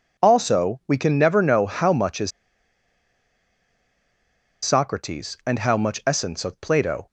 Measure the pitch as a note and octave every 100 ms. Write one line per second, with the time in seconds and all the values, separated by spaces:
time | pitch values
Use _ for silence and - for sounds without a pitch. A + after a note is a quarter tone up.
0 | _ _ G3 A#3 - G2 F2+ B2 - C#3
1 | D#3+ C#3+ D#3 G#3 E3+ A2+ G2+ - F3 D3+
2 | F#2+ - G2+ - _ _ _ _ _ _
3 | _ _ _ _ _ _ _ _ _ _
4 | _ _ _ _ _ _ - C3+ C#3 G2
5 | - D2+ - - - B2 A#2+ A2+ G#2+ -
6 | - C#3 F2+ F2+ F#2 - - D#3 G2 C2
7 | -